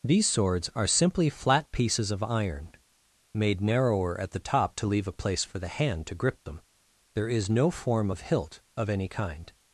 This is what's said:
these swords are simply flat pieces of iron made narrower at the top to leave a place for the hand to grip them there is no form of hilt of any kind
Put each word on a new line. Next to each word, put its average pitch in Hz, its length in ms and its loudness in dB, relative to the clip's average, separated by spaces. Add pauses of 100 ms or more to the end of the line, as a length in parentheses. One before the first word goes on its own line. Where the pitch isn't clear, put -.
these 190 240 4
swords 90 460 2
are 107 140 0
simply 170 420 4
flat 143 420 0
pieces 113 380 0
of 101 140 -2
iron 101 480 -2 (640)
made 104 260 2
narrower 104 580 2
at 95 120 -4
the 98 80 -4
top 117 380 0
to 110 100 -2
leave 101 240 2
a - 100 -12
place 95 240 -2
for - 160 -8
the 87 80 -6
hand 87 400 -2
to - 80 -8
grip 127 300 -2
them 78 160 -12 (540)
there 110 140 -2
is 110 200 0
no 123 220 4
form 110 400 0
of 92 140 -4
hilt 98 380 -4 (160)
of 107 120 -2
any 95 180 0
kind 85 460 -6 (200)